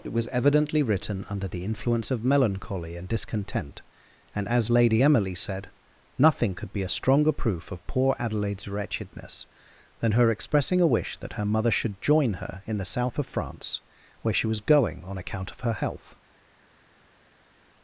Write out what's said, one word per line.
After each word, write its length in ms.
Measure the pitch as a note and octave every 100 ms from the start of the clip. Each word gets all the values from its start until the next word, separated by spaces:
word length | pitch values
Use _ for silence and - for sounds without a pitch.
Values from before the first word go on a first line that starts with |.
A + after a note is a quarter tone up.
It 100 | A#2+
was 140 | A2+ -
evidently 520 | B2 C3 D3 D3+ D3+
written 440 | B2+ G2 - G2 E2+
under 180 | G2+ F#2
the 160 | F2
influence 460 | F#2+ A2 A#2+ A#2+ -
of 140 | B2
melancholy 720 | A#2+ C#3+ A#2 F#2+ - G2 E2
and 120 | F2 F2+
discontent; 760 | A2+ - A2 G2 A2 D2 - - _ _ _ _
and, 140 | G#2 G2+
as 240 | A#2+ A2
Lady 320 | A#2+ A#2+ A2
Emily 340 | C#3+ C3+ F#2+ F2
said, 360 | - F#2+ - _ _ _ _ -
nothing 380 | D3+ - G#2+ F2+
could 160 | G2
be 100 | G2+
a 160 | F#2 -
stronger 360 | - C#3 D3+
proof 360 | D3 A#2 F2 -
of 160 | F2+ -
poor 300 | B2+ C3 -
Adelaide's 500 | A#2+ G#2+ G2+ G2 -
wretchedness 760 | G2+ G2 - F#2+ - - - - _ - - _ _
than 140 | A2+
her 160 | G#2+ A#2
expressing 500 | A2+ - D3 - F3+
a 80 | E3+
wish 300 | G#2+ - -
that 160 | -
her 120 | - G#2
mother 260 | A2 A2+
should 280 | - A2 G2
join 400 | - D#3 C3 F2+
her 240 | - F#2+ -
in 120 | G#2+
the 140 | F#2
South 280 | B2+ B2 -
of 60 | -
France, 560 | - C#2+ - - - _ _ _ _
where 120 | A2+
she 140 | G2+ A2
was 140 | G#2
going 420 | - D3+ G2 D2+
on 140 | F2+ F#2+
account 340 | - F#2+ F#2+
of 80 | -
her 120 | A#2+
health. 420 | G#2+ F#2+ D2+ - - _ _ _ _ _ _ _ _ _ _ _ _ _ _ _ _